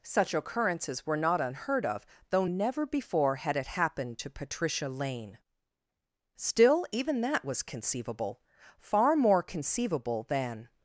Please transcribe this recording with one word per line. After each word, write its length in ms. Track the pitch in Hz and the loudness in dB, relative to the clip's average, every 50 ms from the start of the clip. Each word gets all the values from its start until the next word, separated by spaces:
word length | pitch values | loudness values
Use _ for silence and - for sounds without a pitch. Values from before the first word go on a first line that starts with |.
| _ | _
Such 300 | - - 208 190 - - | -2 0 0 0 2 0
occurrences 720 | 208 202 - - 240 233 196 175 165 - - 139 - - | -4 -4 -2 -4 -2 0 0 -2 -2 -4 -6 -6 -6 -4
were 120 | 156 156 | -4 -2
not 240 | 151 160 160 175 165 | 0 2 0 2 0
unheard 440 | 143 123 135 - - - 277 262 175 | 0 -4 -6 -8 -4 -2 -2 0 0
of, 200 | 113 104 104 - - - - _ _ | -2 -4 -4 -8 -14 -20 -20 _ _
though 160 | - 190 190 | 0 2 2
never 420 | 175 180 185 202 240 262 302 302 | 2 0 0 0 0 0 -2 -4
before 520 | 285 - 285 - - - 160 143 135 135 | -2 -2 -4 -4 0 2 2 4 4 2
had 200 | 131 - 160 143 | 0 -2 -2 -2
it 100 | 143 127 | -2 -4
happened 520 | - - 190 170 156 _ - 127 120 117 | -4 0 0 0 0 _ -4 -6 -6 -6
to 140 | - - 139 | -10 -12 -12
Patricia 580 | _ - 147 135 - - 170 156 - - 151 139 | _ -10 -10 -10 -4 -2 -2 -2 -2 -2 -4 -6
Lane! 500 | 131 131 139 135 131 120 110 101 98 - _ _ _ _ _ _ _ _ _ _ _ _ _ _ _ _ _ _ _ | -4 -4 -4 -4 -4 -6 -10 -12 -16 -20 _ _ _ _ _ _ _ _ _ _ _ _ _ _ _ _ _ _ _
Still, 520 | - - - - - 226 247 294 339 359 - | -6 -6 -2 6 8 8 8 8 4 2 -2
even 300 | - 233 262 311 294 240 | -4 -2 -2 -2 -2 -2
that 240 | 226 262 302 - - | -2 -2 -2 -2 -2
was 160 | 143 127 - | -4 -6 -6
conceivable, 800 | - - - 120 - - - 123 110 - 113 - 113 98 117 _ _ _ _ _ - - _ _ | -6 -6 -10 -6 -4 -4 -4 -4 -6 -6 -6 -4 -6 -6 -6 _ _ _ _ _ -20 -20 _ _
far 380 | - - - 208 226 277 330 | -6 0 2 4 6 6 4
more 260 | 311 254 214 196 175 | 6 6 6 6 4
conceivable 800 | 175 - - 165 139 - - - 240 220 175 135 - 120 117 110 117 | 4 -2 -6 -4 -2 -2 -2 0 0 0 0 -2 -2 -2 -4 -4 -2
than 440 | _ 147 135 131 123 117 107 117 117 _ _ | _ -2 -2 -2 -2 -6 -10 -14 -18 _ _